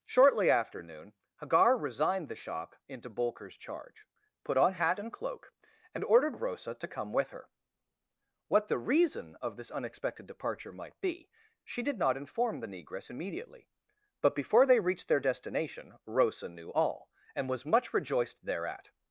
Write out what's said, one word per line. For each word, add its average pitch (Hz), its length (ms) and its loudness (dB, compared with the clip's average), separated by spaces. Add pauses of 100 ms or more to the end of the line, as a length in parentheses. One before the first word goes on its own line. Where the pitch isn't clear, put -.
Shortly 226 440 6
after 117 320 0
noon 82 320 -14 (260)
Hagar 180 380 4
resigned 156 500 0
the 120 80 -6
shop 85 400 -6 (120)
into 123 220 -10
Bolker's 110 480 -4
charge, - 520 -12 (360)
put 131 140 0
on 175 160 4
hat 170 260 0
and 220 120 -8
cloak, - 420 -8 (400)
and 165 100 -4
ordered 247 380 4
Rosa 104 320 -4
to 170 140 -8
come 107 260 -6
with 135 180 0
her. - 180 -14 (1000)
What 208 200 4
the 143 100 2
reason 120 640 0
of 113 140 -4
this 120 160 -10
unexpected 120 540 -6
departure 98 460 -6
might 90 300 -12
be - 280 -4 (340)
she - 180 -6
did 240 160 -4
not 135 200 2
inform 156 440 -4
the 95 220 -8
negress 92 260 -8
immediately; 131 580 -8 (540)
but 143 140 4
before 226 300 4
they 254 140 6
reached 180 300 -2
their 147 100 4
destination 120 840 -4
Rosa 110 420 2
knew 85 240 -12
all, 143 400 0 (260)
and 135 140 -4
was 131 160 -4
much 220 260 2
rejoiced 131 540 -2
thereat. 85 460 -6 (200)